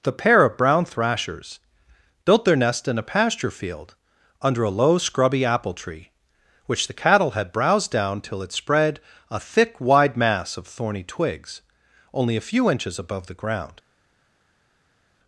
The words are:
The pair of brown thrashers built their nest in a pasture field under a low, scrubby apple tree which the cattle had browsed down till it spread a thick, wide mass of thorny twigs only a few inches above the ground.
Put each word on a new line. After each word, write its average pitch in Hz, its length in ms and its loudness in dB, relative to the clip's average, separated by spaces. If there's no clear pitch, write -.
The 143 80 0
pair 214 320 4
of 117 140 2
brown 147 280 2
thrashers 113 720 -6
built 226 200 4
their 175 100 4
nest 123 320 0
in 123 100 -2
a 110 60 -4
pasture 208 480 -2
field 85 440 -12
under 123 220 2
a 107 80 2
low, 135 260 4
scrubby 131 480 0
apple 117 280 -2
tree 80 380 -14
which - 200 -4
the - 80 -14
cattle 185 380 4
had 101 200 -4
browsed 170 380 0
down 101 320 -2
till 98 220 -10
it 92 100 -12
spread 151 480 0
a 107 100 -4
thick, - 400 0
wide 139 380 4
mass 107 400 0
of 92 80 -14
thorny 104 360 -6
twigs 92 600 -6
only 120 240 0
a 107 60 -4
few 233 280 0
inches 107 280 -4
above 92 280 -8
the 95 80 -14
ground. 104 380 -6